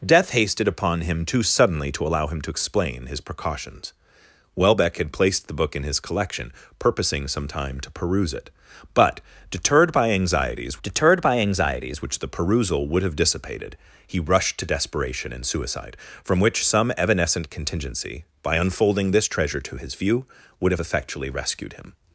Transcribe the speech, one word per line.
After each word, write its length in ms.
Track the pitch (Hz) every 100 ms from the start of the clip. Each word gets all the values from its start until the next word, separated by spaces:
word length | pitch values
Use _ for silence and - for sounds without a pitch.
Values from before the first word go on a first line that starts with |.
Death 280 | 98 165 190
hasted 360 | 123 104 - 104
upon 340 | - 92 85
him 240 | 80 82
too 180 | 82 123
suddenly 480 | 107 - 117 78 71
to 140 | -
allow 200 | 73 80
him 160 | 78 80
to 80 | 71
explain 560 | 71 - 104 82 62
his 160 | 64 69
precautions. 720 | - - 82 73 - - - _ _ _ _ _ _
Welbeck 420 | - 95 104 87 -
had 160 | 80
placed 340 | - 98 95 -
the 60 |
book 220 | 76 78
in 80 | -
his 160 | 71 71
collection, 520 | - 90 101 - 60 - - _
purposing 480 | 123 - 92 73 69
some 200 | - 71
time 320 | 76 69 67
to 120 | -
peruse 420 | - 87 98 87
it; 160 | 64 - _ _ - -
but, 260 | - 87 - - - -
deterred 400 | - - 147 170
by 180 | 143 113
anxieties 680 | 98 90 78 65 60 60 -
deterred 380 | 104 - 156 180
by 160 | 160 123
anxieties 640 | 104 95 73 64 64 69
which 180 | 71 -
the 80 | 71
perusal 600 | - 87 117 98 76 71
would 140 | 87
have 120 | 95
dissipated, 640 | 76 80 - - 57 - - - -
he 140 | _ 92
rushed 380 | 76 92 - -
to 80 |
desperation 680 | 80 73 - 76 65 64 -
and 140 | 60
suicide, 500 | - 76 58 - 52 - - -
from 160 | - 90
which 260 | 107 - -
some 240 | 107 120 -
evanescent 520 | 92 95 85 90 78
contingency, 760 | - 76 85 71 - - 62 - _
by 140 | 71 80
unfolding 540 | 92 90 104 101 98
this 180 | 101 -
treasure 320 | - 73 71
to 160 | - 69
his 180 | 71
view, 300 | - 98 120 131 - - _
would 140 | 92
have 80 | 85
effectually 500 | 80 76 - 71 67
rescued 440 | 65 - - 50
him. 200 | 50 87 _ _